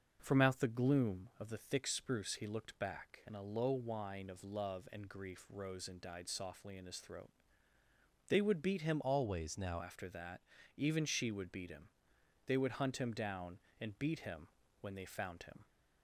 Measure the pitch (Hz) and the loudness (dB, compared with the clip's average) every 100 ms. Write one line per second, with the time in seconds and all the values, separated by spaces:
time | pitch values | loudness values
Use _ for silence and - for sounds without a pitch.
0 | _ _ - 135 131 131 127 117 127 143 | _ _ 6 8 8 6 0 4 6 6
1 | 117 90 92 - 110 110 - 139 - - | 4 0 -8 -10 -8 -8 -2 -2 0 -4
2 | - 120 95 - 107 110 - - 98 90 | 0 -2 -2 -4 -2 -4 -6 -4 -4 -4
3 | - - - 104 101 110 127 131 117 110 | -12 -18 -10 -8 -4 2 2 2 -2 -4
4 | 101 98 95 92 98 104 101 92 - 104 | -4 -6 -8 -8 -4 -2 0 -2 -8 -10
5 | 101 98 95 90 - 101 95 92 92 90 | -10 -8 -8 -8 -12 -8 -6 -6 -8 -8
6 | 90 87 85 - 95 87 101 95 90 - | -8 -8 -6 -6 -6 -8 -10 -10 -10 -12
7 | - 87 98 _ _ _ _ _ _ _ | -10 -12 -12 _ _ _ _ _ _ _
8 | _ _ - 190 208 180 180 196 156 151 | _ _ 4 6 6 4 2 2 2 2
9 | 131 139 117 90 78 - 92 85 87 - | 4 4 4 0 -2 -2 -2 -2 -4 -8
10 | 92 87 87 90 _ - - - 147 156 | -8 -6 -8 -10 _ -20 -20 0 2 2
11 | 151 - 120 101 90 98 90 73 - _ | 2 2 0 -2 -4 -6 -8 -12 -16 _
12 | _ _ _ _ - 131 131 - 135 127 | _ _ _ _ 2 2 2 2 0 2
13 | 120 110 104 95 90 90 _ _ 113 101 | -2 0 -2 -2 -6 -10 _ _ -8 -2
14 | 143 160 - 80 - _ _ _ 101 95 | -2 0 -4 -8 -10 _ _ _ -6 -6
15 | 92 - 95 85 - - - _ _ _ | -6 -4 -4 -6 -14 -16 -20 _ _ _